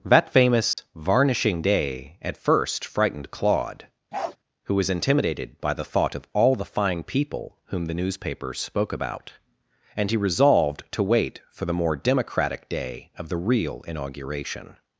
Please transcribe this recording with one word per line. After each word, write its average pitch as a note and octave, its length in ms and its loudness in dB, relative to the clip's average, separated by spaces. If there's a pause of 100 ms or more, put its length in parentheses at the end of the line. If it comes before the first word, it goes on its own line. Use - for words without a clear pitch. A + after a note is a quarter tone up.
That A#2+ 300 6
famous B2 480 4 (140)
'varnishing G2 680 2
day' D2 600 0
at - 160 -6
first - 480 0
frightened D#2+ 460 -2
Claude, C#2 560 0 (760)
who G2 120 0
was F2+ 120 2
intimidated F2 720 -2
by D2 120 -2
the D2+ 100 -4
thought D#2+ 320 0
of C#2 180 -8
all B2 220 4
the G2 160 -6
fine F#2 320 -2
people C2+ 640 -6
whom F2 200 -4
the D#2+ 80 -4
newspapers D#2+ 680 -4
spoke - 320 -2
about, B1+ 400 -8 (640)
and G#2 120 0
he A2 80 0
resolved F#2+ 760 2
to A2 100 -2
wait F#2+ 460 0
for - 160 -8
the E2+ 100 -2
more E2 220 0
democratic D#2 720 -2
day C2 500 -8
of E2 100 -10
the F2 80 -2
real F2 500 0
inauguration. C#2 920 -6 (240)